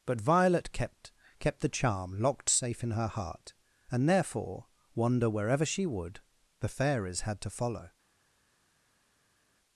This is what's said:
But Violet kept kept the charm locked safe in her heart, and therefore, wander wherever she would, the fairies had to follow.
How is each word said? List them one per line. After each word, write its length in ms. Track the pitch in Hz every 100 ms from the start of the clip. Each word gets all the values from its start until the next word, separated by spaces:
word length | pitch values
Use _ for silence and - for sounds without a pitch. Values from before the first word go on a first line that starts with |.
But 140 | - 123
Violet 520 | 107 175 185 170 -
kept 400 | - 120 _ - _ - _
kept 220 | 156 -
the 160 | 147
charm 440 | - 131 98 92 98
locked 300 | 123 135 -
safe 340 | - 123 113
in 80 | 117
her 160 | 113 113
heart, 460 | - 87 - - _ _ _ -
and 180 | 123 143
therefore, 580 | 190 - 113 92 95 - _ _
wander 340 | - 117 123 113
wherever 360 | 104 104 143
she 200 | 151 -
would, 360 | 190 104 85 - _ _ _ _
the 100 | 104
fairies 540 | - 139 131 95 90
had 200 | 107 101
to 80 | 104
follow. 420 | - 120 101 82 _ _ _ _ _ _ _ _ _ _ _ _ _ _ _ _ _ _